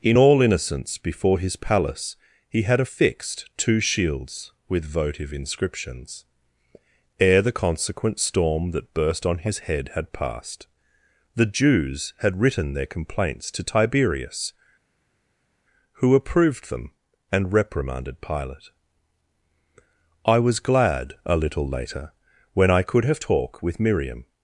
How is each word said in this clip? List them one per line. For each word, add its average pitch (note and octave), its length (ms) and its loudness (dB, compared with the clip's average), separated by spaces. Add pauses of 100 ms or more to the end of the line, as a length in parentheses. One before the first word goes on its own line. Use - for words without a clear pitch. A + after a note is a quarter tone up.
In A2+ 160 4
all C3+ 260 8
innocence F2+ 560 0
before F#2+ 420 0
his F#2 180 -4
palace - 580 -2 (320)
he A2+ 140 -2
had B2 180 2
affixed - 760 -2
two A2 240 2
shields D2+ 720 -4 (160)
with F2 160 -2
votive D2 480 -4
inscriptions. - 920 -8 (960)
Ere F#2+ 220 8
the A#2 100 0
consequent G2 680 -2
storm E2 540 0
that - 220 -6
burst D#2+ 320 -2
on F2 140 0
his G#2 200 -6
head C#2+ 360 -6
had D#2 180 -6
passed - 540 -10 (680)
the A#2 100 4
Jews G2 760 0
had F#2 220 -2
written D#2+ 320 0
their C2+ 140 -4
complaints D#2+ 640 -6
to - 120 -10
Tiberius, A2 880 -2 (1400)
who B2+ 200 4
approved D3+ 540 2
them - 240 -10 (400)
and F#2+ 220 2
reprimanded C2+ 680 -2
Pilate. C#2 500 -8 (1600)
I A2+ 120 6
was A#2+ 220 2
glad, E2+ 540 0 (120)
a E2+ 120 2
little D2+ 280 0
later, C2 460 -8 (400)
when F#2 180 4
I F2+ 120 6
could A#2 240 2
have D3+ 160 -2
talk - 420 -2
with E2+ 180 -4
Miriam. C#2+ 460 -2 (180)